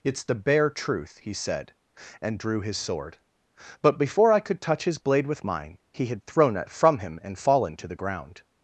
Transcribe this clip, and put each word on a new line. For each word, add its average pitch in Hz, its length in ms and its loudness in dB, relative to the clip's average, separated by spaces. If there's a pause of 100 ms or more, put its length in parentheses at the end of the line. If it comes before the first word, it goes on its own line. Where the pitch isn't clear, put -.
"It's 135 200 -2
the 135 100 -2
bare 143 380 2
truth," - 480 -6
he 104 140 -8
said, 78 420 -6 (480)
and 107 160 -4
drew 110 220 -4
his 104 140 -6
sword. 80 440 -8 (640)
But 147 160 6
before 202 340 4
I 208 80 4
could - 220 -6
touch 160 240 0
his 170 100 0
blade 135 300 2
with 147 180 -6
mine, 82 340 -6 (140)
he 131 140 -4
had 113 200 -8
thrown 139 300 4
it 85 140 -6
from 160 300 4
him 82 220 -10
and 95 160 -12
fallen 117 380 2
to 87 120 -14
the 87 120 -12
ground. 92 400 -8 (240)